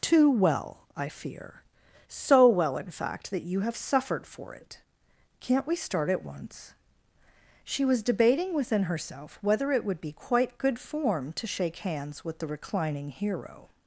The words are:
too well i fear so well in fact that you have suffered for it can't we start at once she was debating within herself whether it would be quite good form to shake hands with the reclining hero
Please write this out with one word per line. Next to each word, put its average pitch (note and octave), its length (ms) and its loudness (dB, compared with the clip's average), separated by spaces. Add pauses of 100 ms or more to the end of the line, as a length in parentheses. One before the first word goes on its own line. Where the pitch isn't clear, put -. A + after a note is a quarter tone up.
too D4+ 280 6
well F#3 580 2 (100)
i C#3+ 100 -4
fear - 560 -12 (440)
so C4 400 6
well E3 300 4
in D3 140 -8
fact - 400 -8
that F#3+ 140 -4
you F3+ 160 -2
have A3+ 180 -4
suffered - 500 -2
for - 280 -14
it - 260 -20 (600)
can't B3+ 280 0
we E4+ 80 0
start D#3 320 -2
at F#3 160 0
once - 500 -14 (920)
she - 200 -2
was B3+ 180 2
debating B3+ 520 4
within A#3 300 0
herself D3+ 580 -6
whether G#3+ 300 2
it C4 120 0
would F#3+ 160 -4
be D3+ 140 -8
quite B3 440 0
good C4 220 0
form F3+ 540 -2
to - 120 -8
shake F3 320 -4
hands D3 460 -6
with D#3+ 140 -6
the D#3 100 -6
reclining D3 600 -4
hero - 580 -6 (180)